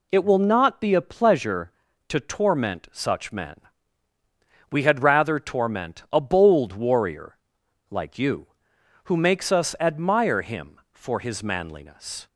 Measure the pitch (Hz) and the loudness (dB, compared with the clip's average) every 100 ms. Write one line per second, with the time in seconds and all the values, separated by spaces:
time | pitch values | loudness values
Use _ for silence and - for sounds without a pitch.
0 | _ 196 190 196 202 233 269 - 214 185 | _ 0 4 2 4 4 2 0 0 0
1 | - - 226 156 113 90 85 _ _ _ | 0 2 4 4 0 -6 -8 _ _ _
2 | _ 151 - - 208 156 113 90 - - | _ -6 -6 -2 0 2 -2 -4 -12 -8
3 | - 92 - 104 76 - _ _ _ _ | -4 -4 -4 -10 -10 -14 _ _ _ _
4 | _ _ _ _ _ _ _ 143 143 139 | _ _ _ _ _ _ _ 0 2 4
5 | 143 147 151 151 - 131 117 101 85 - | 4 4 2 -2 -4 -4 -2 -4 -8 -14
6 | _ 151 135 185 202 165 110 101 120 123 | _ -2 2 6 6 6 0 -4 0 0
7 | 98 76 78 _ _ _ _ _ _ 98 | 0 -6 -16 _ _ _ _ _ _ -8
8 | 78 - 135 85 - _ _ _ _ _ | -8 -4 -4 -4 -10 _ _ _ _ _
9 | - 170 170 190 - 180 165 - 165 151 | -4 0 0 0 0 0 0 -2 -2 -2
10 | 175 220 220 104 95 104 73 _ _ _ | -2 0 0 -2 -4 -10 -10 _ _ _
11 | - 113 123 104 107 90 85 76 73 71 | -6 -6 -6 -8 -4 -4 -6 -14 -18 -20
12 | - - - | -16 -16 -16